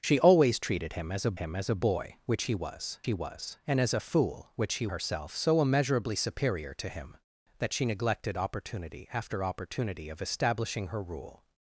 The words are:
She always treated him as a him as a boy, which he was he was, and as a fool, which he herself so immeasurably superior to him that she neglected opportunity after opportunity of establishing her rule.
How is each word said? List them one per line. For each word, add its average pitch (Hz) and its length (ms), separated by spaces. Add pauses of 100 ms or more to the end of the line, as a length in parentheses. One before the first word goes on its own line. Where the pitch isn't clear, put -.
She 143 160
always 160 400
treated 85 340
him 82 180
as 98 140
a 98 120
him 82 180
as 95 140
a 101 120
boy, - 360 (100)
which 113 160
he 117 120
was - 460
he 117 120
was, - 540
and 135 140
as 120 120
a 113 80
fool, - 540
which 113 200
he 113 120
herself 82 480
so 160 260
immeasurably 131 540
superior 90 600
to - 140
him - 280 (420)
that 117 140
she 131 140
neglected 107 500
opportunity 92 720
after 110 320
opportunity 92 680
of 80 100
establishing 110 680
her 107 120
rule. 85 420 (180)